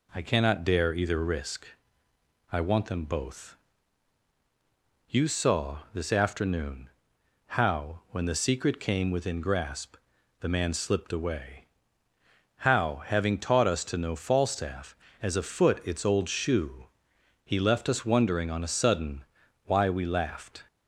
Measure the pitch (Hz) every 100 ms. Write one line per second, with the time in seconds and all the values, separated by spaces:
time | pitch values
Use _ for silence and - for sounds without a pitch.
0 | _ 90 82 117 113 92 85 87 85 82
1 | 87 82 82 78 - - - - _ _
2 | _ _ _ _ _ 87 85 107 107 90
3 | 76 82 65 - - - _ _ _ _
4 | _ _ _ _ _ _ _ _ _ _
5 | _ 120 151 - 139 87 71 73 - 90
6 | 78 101 101 - 98 87 73 67 65 _
7 | _ _ _ _ _ - 113 80 73 85
8 | _ 92 87 82 - 127 151 131 - 95
9 | 92 90 90 85 87 95 76 71 - -
10 | _ _ _ _ 82 87 87 82 - 101
11 | - 85 85 76 67 - _ _ _ _
12 | _ _ _ _ _ _ 131 123 82 71
13 | - 104 104 98 - 127 107 85 - 90
14 | 82 80 - 131 139 - 73 67 71 _
15 | - _ 98 90 85 - 175 101 - 85
16 | 104 98 92 - - 117 76 65 - _
17 | _ _ _ _ _ 101 98 117 - 127
18 | 110 117 110 85 82 82 82 - 123 87
19 | 78 69 - _ _ _ - 98 98 92
20 | 87 90 82 - - - - _